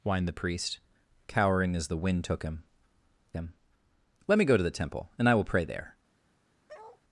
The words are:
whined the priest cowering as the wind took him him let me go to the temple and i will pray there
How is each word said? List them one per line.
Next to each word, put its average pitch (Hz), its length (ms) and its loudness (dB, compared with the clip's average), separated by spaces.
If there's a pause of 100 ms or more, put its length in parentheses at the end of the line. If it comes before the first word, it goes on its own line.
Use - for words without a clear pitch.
whined 92 240 0
the 82 60 -4
priest - 460 -4 (480)
cowering 92 480 2
as 82 120 -2
the 87 100 -4
wind 90 260 0
took - 200 -4
him 80 200 -8 (720)
him 85 180 -8 (720)
let 208 120 4
me 208 60 4
go 135 100 6
to 95 80 2
the 85 80 0
temple - 480 -8
and 120 100 4
i 120 60 6
will 104 80 2
pray 87 220 0
there - 320 -12 (1160)